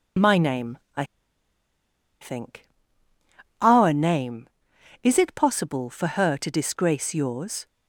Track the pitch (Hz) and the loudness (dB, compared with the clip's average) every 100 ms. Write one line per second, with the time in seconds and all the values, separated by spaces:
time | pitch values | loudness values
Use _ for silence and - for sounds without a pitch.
0 | _ 185 208 196 156 127 117 123 _ - | _ 2 4 4 2 -2 -6 -12 _ -8
1 | 143 _ _ _ _ _ _ _ _ _ | -8 _ _ _ _ _ _ _ _ _
2 | _ _ - 123 - - _ _ _ _ | _ _ -12 -12 -12 -20 _ _ _ _
3 | _ _ _ _ _ _ 226 240 190 147 | _ _ _ _ _ _ 4 6 6 2
4 | 165 160 123 117 - _ _ _ - - | 0 0 -4 -12 -18 _ _ _ -20 -2
5 | 240 254 359 - 285 - 160 135 123 - | 2 2 0 0 -2 0 -6 -6 -8 -6
6 | 175 - 185 139 165 156 - - 175 147 | -6 0 0 0 -4 -4 -6 -2 -2 -2
7 | - 160 139 120 196 - - _ | -4 -4 -4 -6 -8 -12 -14 _